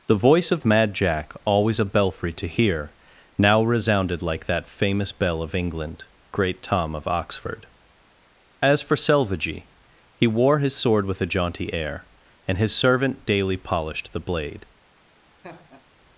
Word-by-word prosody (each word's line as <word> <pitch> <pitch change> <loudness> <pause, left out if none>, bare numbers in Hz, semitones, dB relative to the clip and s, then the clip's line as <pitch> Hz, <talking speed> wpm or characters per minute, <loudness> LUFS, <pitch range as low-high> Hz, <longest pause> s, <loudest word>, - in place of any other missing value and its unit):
The 110 - +5
voice 155 - +5
of 170 -7 -1
Mad 110 -1 +4
Jack, 85 -6 -1
always 105 +2 +2
a 110 - +2
belfry 95 -4 0
to - - -5
hear, 80 -6 -1 0.4
now 105 +2 +6
resounded 105 -7 +1
like 80 -2 -4
that - - -2
famous 100 0 -1
bell 85 -5 -2
of 80 +3 -8
England, 80 -3 -5 0.3
Great 95 -2 -2
Tom 80 -5 -1
of 75 - -10
Oxford. - - -5 0.9
As 140 +2 +4
for 150 +2 +1
Selvagee, 130 - 0 0.5
he 120 - +3
wore 130 +7 +3
his 140 -1 0
sword 110 -6 +2
with 95 0 -5
a - - +1
jaunty 90 -1 -3
air, - - -6 0.4
and 95 -1 -1
his 110 -1 +2
servant 130 +1 +2
daily 100 -3 +1
polished 80 -4 -5
the - - -6
blade. 80 -5 -6
100 Hz, 150 wpm, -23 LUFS, 90-115 Hz, 0.9 s, now